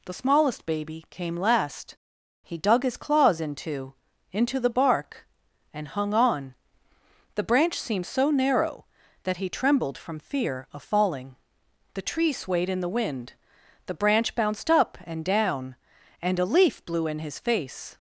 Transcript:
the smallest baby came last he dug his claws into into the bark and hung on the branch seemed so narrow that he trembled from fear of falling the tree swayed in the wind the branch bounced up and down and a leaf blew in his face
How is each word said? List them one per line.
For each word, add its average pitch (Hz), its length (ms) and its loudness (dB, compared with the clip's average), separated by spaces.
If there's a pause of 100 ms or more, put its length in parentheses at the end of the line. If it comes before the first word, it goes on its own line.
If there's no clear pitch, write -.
the 180 80 -10
smallest 277 520 2
baby 160 460 -4
came 170 260 -4
last 180 600 0 (480)
he 170 120 -8
dug 220 280 2
his 247 120 -2
claws 254 460 4
into 147 540 -6 (380)
into 233 280 0
the 240 100 2
bark 240 560 0 (460)
and 151 160 -8
hung 208 240 -2
on 165 420 2 (840)
the 202 80 -2
branch 277 360 2
seemed 190 260 -2
so 277 240 0
narrow 262 540 2 (400)
that 185 140 -2
he 185 100 -4
trembled 254 480 0
from 156 240 -10
fear 147 540 -4
of - 80 -10
falling 143 560 0 (580)
the 190 80 -6
tree 320 300 0
swayed 180 360 -2
in 185 120 -2
the 175 80 -2
wind 160 460 -4 (520)
the 180 80 -6
branch 214 400 2
bounced 214 340 -2
up 320 360 4
and 160 200 -6
down 170 520 0 (440)
and 180 200 0
a 180 40 2
leaf 294 400 2
blew 165 220 -2
in 156 140 -4
his 156 180 -8
face - 580 -4 (180)